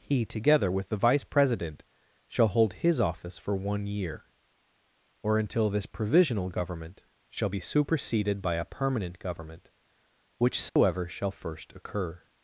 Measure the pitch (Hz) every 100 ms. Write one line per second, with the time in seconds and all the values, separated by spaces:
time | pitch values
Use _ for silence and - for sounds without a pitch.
0 | - 135 110 113 120 151 98 95 - 104
1 | 117 139 - 143 131 107 82 73 - _
2 | _ _ _ - 110 104 110 - 170 147
3 | 92 - 85 - - 98 101 101 101 104
4 | 90 73 _ _ _ _ _ _ _ _
5 | _ _ 107 107 107 117 107 104 - -
6 | 107 151 180 110 92 92 90 85 82 95
7 | _ _ _ - 104 95 - 147 147 160
8 | - 110 101 101 90 85 85 - 135 127
9 | 90 92 92 85 80 87 _ _ _ _
10 | _ _ _ _ 123 - - 156 101 90
11 | 90 - 101 - 85 78 - - - 104
12 | 87 85 _ _